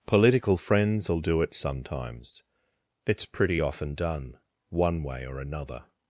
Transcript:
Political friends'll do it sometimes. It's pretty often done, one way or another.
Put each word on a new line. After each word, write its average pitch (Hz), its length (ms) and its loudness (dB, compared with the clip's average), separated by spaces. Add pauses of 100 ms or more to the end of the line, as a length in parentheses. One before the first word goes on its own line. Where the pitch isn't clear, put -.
Political 110 520 4
friends'll 104 640 2
do 82 200 2
it 85 140 0
sometimes. 64 880 -6 (600)
It's - 200 -2
pretty 90 360 0
often 73 340 -4
done, 73 420 -4 (320)
one 85 340 0
way 65 220 -8
or 67 160 -8
another. 69 440 -8 (240)